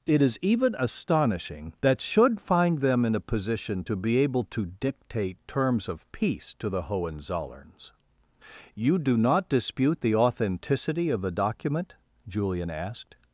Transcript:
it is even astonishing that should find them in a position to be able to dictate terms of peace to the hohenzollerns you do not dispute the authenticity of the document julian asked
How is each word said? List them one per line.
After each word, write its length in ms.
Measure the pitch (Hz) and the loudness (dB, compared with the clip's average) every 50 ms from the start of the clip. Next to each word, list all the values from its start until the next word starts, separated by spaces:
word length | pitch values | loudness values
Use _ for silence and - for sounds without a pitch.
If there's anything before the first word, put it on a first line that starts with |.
| _ | _
it 160 | - 151 147 | 2 4 4
is 180 | 139 131 113 - | 4 4 2 0
even 340 | - 190 226 233 254 254 208 - | 0 0 2 2 2 0 0 -2
astonishing 920 | 131 117 - - - - 165 156 151 120 98 85 - - 82 76 76 80 - _ | -4 -4 -4 -6 -2 0 2 2 4 2 0 -2 -4 -10 -12 -10 -10 -12 -8 _
that 200 | - 135 131 - | 2 2 2 2
should 400 | - - - 208 233 262 233 202 | -2 0 4 4 4 4 2 -2
find 380 | - - 185 175 175 175 170 143 | 0 0 2 4 4 2 2 2
them 260 | 135 131 127 123 120 | 2 2 4 4 4
in 80 | 113 110 | 2 2
a 60 | 104 | 0
position 640 | - - - 107 92 107 117 107 - - 104 92 85 | 0 -2 -4 -2 0 -2 -4 -4 -2 -4 -4 -4 -2
to 120 | - 110 | -4 -4
be 220 | 95 92 113 117 | -2 0 2 2
able 280 | 127 143 139 123 127 113 | 2 2 2 0 -2 -4
to 200 | _ - 117 101 | _ -4 -4 -4
dictate 720 | 85 92 - - 135 - _ _ _ - 117 101 92 92 _ _ | -4 -6 -4 -4 -4 -4 _ _ _ -4 -2 -2 -2 -4 _ _
terms 420 | - - 139 131 131 123 110 - | -6 -2 0 2 2 2 0 -2
of 220 | - 87 80 _ _ | -4 -8 -8 _ _
peace 440 | - - 220 190 107 - - - - _ | -6 -2 -2 -2 -2 -4 -8 -18 -12 _
to 100 | - 104 | -6 -4
the 140 | 92 92 80 | -2 -4 -4
hohenzollerns 1080 | - 104 95 85 82 78 76 78 95 92 85 76 67 62 69 69 78 - _ - - _ _ _ _ _ _ _ _ _ _ - - - - - - _ | -2 -4 -2 -2 -4 -6 -8 -8 -6 -4 -4 -6 -8 -12 -16 -20 -20 -20 _ -20 -20 _ _ _ _ _ _ _ _ _ _ -20 -20 -20 -20 -20 -18 _
you 240 | 104 113 135 180 | 0 2 2 2
do 200 | 190 143 135 123 | 2 2 2 4
not 320 | 113 110 123 147 185 185 _ | 4 4 4 4 2 0 _
dispute 520 | 143 123 - - - - 131 143 165 - | 0 0 0 -2 -2 0 0 0 2 2
the 140 | - 113 107 | 0 2 4
authenticity 920 | 107 120 123 - - 117 98 92 90 - - 139 127 - - 156 165 170 165 | 4 4 2 2 0 -2 -2 -2 -4 -2 -2 -2 -2 0 -4 -2 -2 -2 -2
of 120 | 123 98 | -2 -2
the 100 | 92 95 | -2 -4
document 640 | 87 101 98 107 110 - - 147 139 160 185 _ - _ _ _ _ _ _ | 0 0 -2 -2 -2 -4 -4 -2 -2 -2 -4 _ -14 _ _ _ _ _ _
julian 420 | 104 90 107 101 95 92 87 87 85 | -6 -4 -2 0 0 -2 -2 -4 -4
asked 460 | 80 78 87 98 123 - - _ - _ _ _ | -4 -6 -6 -8 -8 -12 -16 _ -20 _ _ _